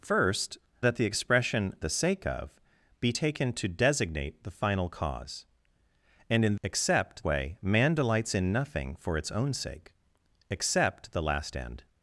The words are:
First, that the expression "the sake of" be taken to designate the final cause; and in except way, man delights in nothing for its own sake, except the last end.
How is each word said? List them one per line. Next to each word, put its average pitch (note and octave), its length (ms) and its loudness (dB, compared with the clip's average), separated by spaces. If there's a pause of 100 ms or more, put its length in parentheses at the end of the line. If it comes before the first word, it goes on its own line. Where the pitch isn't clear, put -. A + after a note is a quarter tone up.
First, B2+ 560 0 (240)
that A#2+ 160 2
the A#2+ 80 2
expression G#2 760 0
"the D#2 100 -2
sake F#3+ 360 -2
of" C2+ 260 -4 (480)
be A#2+ 140 2
taken C#3+ 420 -2
to - 140 -4
designate F2 760 0
the G2 80 -10
final F#2+ 380 0
cause; C2 560 -6 (840)
and A2+ 140 4
in G#2+ 200 4
except - 640 0
way, D2 380 0
man A2+ 320 4
delights A2+ 400 0
in F#2 180 2
nothing E2 440 -4
for E2+ 200 -2
its D2+ 140 -4
own C3 220 -2
sake, - 400 -10 (580)
except - 600 -2
the E2+ 100 0
last C#2+ 320 -2
end. A#1+ 280 -8 (200)